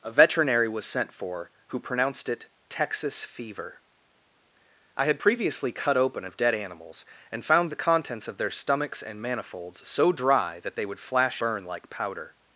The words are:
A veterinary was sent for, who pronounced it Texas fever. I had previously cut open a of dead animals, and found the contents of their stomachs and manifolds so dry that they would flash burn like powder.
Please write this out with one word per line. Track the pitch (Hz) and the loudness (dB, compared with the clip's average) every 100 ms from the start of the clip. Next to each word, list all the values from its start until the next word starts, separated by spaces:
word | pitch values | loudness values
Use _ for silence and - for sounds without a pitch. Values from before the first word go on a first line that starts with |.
A | 117 | 2
veterinary | 113 165 - 147 120 113 | 8 8 8 2 4 2
was | 110 104 | 0 -2
sent | 131 - | -2 -4
for, | - 92 90 87 _ _ | -6 -6 -6 -10 _ _
who | 123 | -6
pronounced | - 123 135 131 - | -2 0 0 0 -4
it | 120 - _ _ | -4 -6 _ _
Texas | - 147 - 147 - | -2 -2 0 -4 -6
fever. | - - 113 101 90 - _ _ _ _ _ _ _ _ _ _ _ - | -10 -10 -10 -8 -12 -14 _ _ _ _ _ _ _ _ _ _ _ -2
I | |
had | 143 143 | 0 4
previously | 202 233 190 - 131 | 2 2 -2 -2 -4
cut | - 147 | -2 2
open | 131 131 107 | 4 2 0
a | |
of | 92 - | -10 0
dead | 120 | 2
animals, | 110 95 85 82 82 - - - | 2 -6 -10 -14 -16 -18 -20 -12
and | 113 | -10
found | 117 160 175 | 2 2 4
the | |
contents | 147 - 165 - 113 - | 0 2 2 2 -8 -8
of | 101 | -4
their | 107 | -4
stomachs | - - 143 147 - | -4 -2 -2 -2 -8
and | 110 107 | -10 -8
manifolds | 120 120 - 92 87 90 - | -6 -6 -6 -10 -12 -12 -6
so | - 165 | 2 2
dry | 151 131 135 87 85 | 4 4 4 2 -6
that | 98 | -8
they | - 101 | -6 -6
would | 98 | -8
flash | - 127 127 - | 0 2 2 0
burn | 117 107 90 | -2 -2 -6
like | 87 - | -10 -10
powder. | - 104 87 78 _ _ | -6 -6 -6 -12 _ _